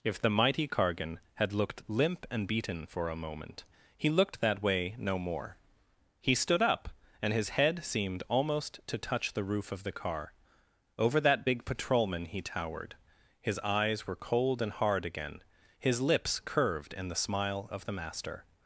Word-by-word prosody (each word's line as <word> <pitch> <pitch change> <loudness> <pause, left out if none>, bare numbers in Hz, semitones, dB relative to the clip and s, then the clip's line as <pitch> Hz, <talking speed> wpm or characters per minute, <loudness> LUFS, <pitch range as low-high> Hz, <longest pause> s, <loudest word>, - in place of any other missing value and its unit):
If 110 -4 -1
the 115 - +4
mighty 130 +8 +4
Cargan 85 - 0 0.2
had 105 -2 +1
looked 105 0 -1
limp 150 +11 +1
and 110 -5 -2
beaten 95 -8 -2
for 85 -2 -3
a 80 - -4
moment 80 -1 -9 0.3
he 155 - +2
looked 190 +5 +3
that 105 -3 +2
way 95 -1 +2
no 95 -7 -1
more. 85 -5 -5 0.6
He 130 - +4
stood 170 - +4
up, 230 - +3 0.3
and 105 - +1
his 110 -2 +1
head 155 +4 +3
seemed 95 -5 -2
almost 145 +4 0
to - - -3
touch - - -2
the 105 - -1
roof 100 0 -3
of 95 -1 -7
the 100 - -4
car. 80 -6 -5 0.6
Over 120 +8 +4
that 140 -2 +5
big 125 -2 +1
patrolman 110 -10 0
he - - -6
towered; - - -6 0.5
his - - -1
eyes 105 +1 +1
were 95 - -4
cold 120 +7 +1
and 110 -2 -1
hard 100 -4 +1
again; 75 -3 -7 0.4
his 125 -2 +2
lips 140 +5 +3
curved - - 0
in 95 -1 -6
the 85 - -6
smile 100 +1 0
of 100 -1 -8
the - - -3
master. 80 -5 -7
105 Hz, 175 wpm, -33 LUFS, 90-125 Hz, 0.6 s, that